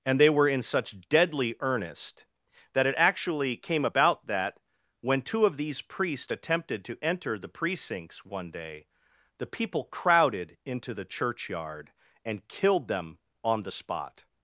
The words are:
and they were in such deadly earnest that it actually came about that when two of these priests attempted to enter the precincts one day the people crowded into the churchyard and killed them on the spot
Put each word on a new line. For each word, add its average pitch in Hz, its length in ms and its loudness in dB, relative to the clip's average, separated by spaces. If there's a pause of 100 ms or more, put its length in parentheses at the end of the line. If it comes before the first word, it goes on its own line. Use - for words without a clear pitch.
and 131 140 2
they 147 100 10
were 147 180 6
in 135 140 2
such 113 480 -4
deadly 147 500 4
earnest 113 640 -4 (480)
that 135 140 4
it 135 100 0
actually 156 600 2
came 151 280 -2
about 139 440 2
that 98 320 -2 (420)
when 131 200 2
two 220 240 2
of 160 120 2
these 147 240 -6
priests 165 500 -6
attempted 123 540 -4
to 120 160 -10
enter 151 380 -2
the 95 100 -12
precincts 110 760 -8
one 95 260 -8
day 80 360 -12 (500)
the - 100 -6
people - 380 -4
crowded 135 800 2
into 123 280 -6
the 98 120 -6
churchyard 80 840 -6 (340)
and 110 220 -6
killed 185 400 0
them 87 320 -4 (240)
on 110 200 0
the 92 80 -8
spot - 560 -8 (200)